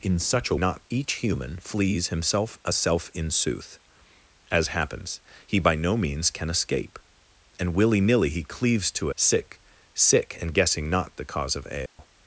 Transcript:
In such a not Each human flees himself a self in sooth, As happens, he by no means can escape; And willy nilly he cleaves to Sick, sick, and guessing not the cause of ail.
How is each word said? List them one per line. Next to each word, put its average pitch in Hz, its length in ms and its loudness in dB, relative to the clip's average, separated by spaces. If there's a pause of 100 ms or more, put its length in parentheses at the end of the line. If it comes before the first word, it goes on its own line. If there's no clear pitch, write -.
In 92 180 2
such 120 300 0
a 87 100 2
not 90 300 -2
Each 135 240 -2
human 80 440 -4
flees 98 500 0
himself 101 560 -2
a 80 100 -2
self - 420 0
in 80 160 -4
sooth, - 480 -4 (720)
As 85 180 2
happens, - 520 -6 (260)
he 107 120 0
by 82 160 6
no 85 220 2
means 78 340 0
can 80 200 -6
escape; - 480 -4 (600)
And 90 160 0
willy 107 260 6
nilly 98 300 4
he 78 140 -4
cleaves 117 480 0
to - 220 -2
Sick, - 460 0 (340)
sick, - 460 2
and 82 140 -4
guessing 80 360 2
not 90 260 -2
the - 80 -10
cause 69 320 -4
of - 140 -10
ail. - 360 -10 (200)